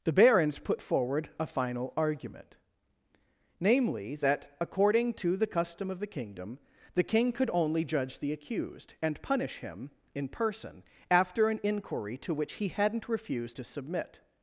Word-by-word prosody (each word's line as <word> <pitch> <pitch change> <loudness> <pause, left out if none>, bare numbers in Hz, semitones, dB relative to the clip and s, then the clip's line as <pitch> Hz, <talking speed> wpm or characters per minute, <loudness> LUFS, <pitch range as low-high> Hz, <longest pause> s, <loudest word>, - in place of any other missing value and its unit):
The 160 - +1
barons 185 - +8
put - - -2
forward 140 +4 0
a 160 - 0
final 125 -2 -3
argument, 155 -2 -3 1.0
namely, 185 - +3
that 145 -1 0
according 210 +7 +3
to 180 -2 0
the 220 +2 +2
custom 170 +2 -2
of 185 - -6
the 210 - -4
kingdom, 110 - -9 0.4
the 180 - +5
king 230 +5 +3
could 250 +1 0
only 165 -1 +2
judge 135 -4 -2
the 145 +1 -2
accused 150 +9 -7
and 160 -1 -1
punish 270 -1 -1
him 140 - -10 0.2
in 140 -1 -3
person 220 - -4 0.3
after 180 +5 +5
an 220 0 -1
inquiry 200 - -2
to 165 - -3
which 150 -1 -3
he 205 -2 -2
hadn't 210 +4 0
refused 165 - -3
to 130 - -7
submit. 145 +7 -6
170 Hz, 160 wpm, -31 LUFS, 140-210 Hz, 1.0 s, barons